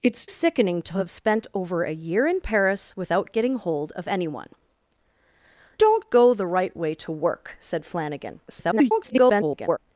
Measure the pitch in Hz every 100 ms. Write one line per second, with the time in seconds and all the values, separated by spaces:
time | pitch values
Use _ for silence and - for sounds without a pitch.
0 | 247 - - - 330 330 196 175 - 180
1 | 180 - 220 220 - 196 180 175 - 160
2 | 160 190 294 370 - 214 190 196 - -
3 | 180 180 196 220 247 262 180 147 151 -
4 | 170 190 165 131 - _ _ _ _ _
5 | _ _ _ _ _ _ _ - 427 440
6 | - 240 240 220 180 185 185 - 160 160
7 | - 156 160 - - - - 165 - 175
8 | 151 143 - - - - 165 220 262 440
9 | - 247 254 208 160 139 113 156 _